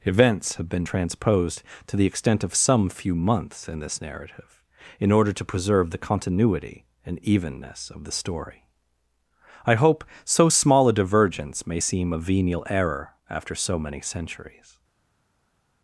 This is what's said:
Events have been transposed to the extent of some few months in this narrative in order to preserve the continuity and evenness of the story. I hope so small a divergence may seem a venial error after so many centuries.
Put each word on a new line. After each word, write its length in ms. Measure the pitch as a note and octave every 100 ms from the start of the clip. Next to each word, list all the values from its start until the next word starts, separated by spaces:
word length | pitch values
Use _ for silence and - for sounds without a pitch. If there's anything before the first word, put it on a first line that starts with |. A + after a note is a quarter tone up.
Events 520 | - F#2+ B2 G2+ -
have 120 | - E2+
been 180 | F2+
transposed 760 | E2+ F#2+ F2 - A#2+ G2+ E2+ - - - -
to 100 | G2+
the 80 |
extent 400 | F#2+ - A#2+ G#2
of 100 | F#2+
some 340 | - - B2+ F#2+
few 260 | - G2+
months 520 | E2+ F#2 A2 D2 - -
in 140 | D#2+
this 200 | D2+ -
narrative 600 | D2+ D2 C#2+ - _ _ _ _ - -
in 140 | G2+
order 220 | G#2+ G#2
to 120 | G2
preserve 460 | - F#2 F#2 G2+ E2+
the 60 | E2
continuity 880 | - G2+ - F2+ A#2 E2+ - - _ _
and 140 | - F2
evenness 720 | G#2+ G#2 E2 C#2 C2+ - -
of 140 | -
the 60 | D#2
story. 540 | - - E2 - - _ _ _ _ _ _ _ _ _ - -
I 80 |
hope 300 | A2+ D#3 D#3 - -
so 260 | - - E3
small 400 | - D3 C#3 B2+
a 60 |
divergence 720 | G#2 F#2 G#2+ G2+ - D2 -
may 160 | - E2+
seem 340 | - F#2 F2+
a 60 | E2+
venial 480 | E2+ G2 F#2 F2 -
error 420 | G2 F2+ C#2 - _ _
after 240 | D#2+ -
so 240 | E2+ - F2
many 220 | D2+ C#2
centuries. 760 | - F2 D#2+ - - _ _ _ _ _ _ _ _ _ _ _ _ _